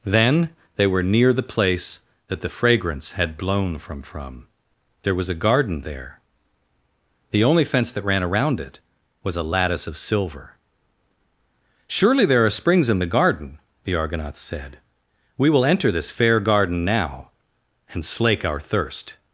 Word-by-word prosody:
Then 120 - +3 0.3
they 100 - +4
were 95 -1 +1
near 115 +7 +4
the 130 - -1
place 95 -5 -1 0.3
that - - -6
the - - -5
fragrance 100 - 0
had 85 -3 -2
blown 95 -2 -2
from 75 -1 -12
from: 65 -3 -14 0.6
there 100 - +1
was 95 0 -3
a 85 -3 -4
garden 110 - +1
there; 65 -2 -12 1.1
the 105 +1 +2
only 155 +6 +5
fence 125 -4 -1
that 105 - -7
ran 95 -2 +1
around 110 - 0
it - - -12 0.4
was 95 -3 -4
a 85 - -3
lattice 90 +2 -1
of 80 -1 -9
silver. 95 -10 -4 1.3
"Surely 240 +6 +4
there 120 -4 +5
are 105 0 +1
springs 170 -5 +3
in 105 -5 +2
the 85 -1 -3
garden," 75 0 +1 0.2
the 95 - -4
Argonauts 80 -2 -4
said. - - -9 0.6
"We 140 +4 +3
will 135 -4 +4
enter 180 +6 +3
this - - -4
fair 115 -1 +3
garden 100 -5 +1
now 85 - -2 0.6
and - - -7
slake - - +1
our - - -3
thirst." - - -4
95 Hz, 160 wpm, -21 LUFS, 85-120 Hz, 1.3 s, only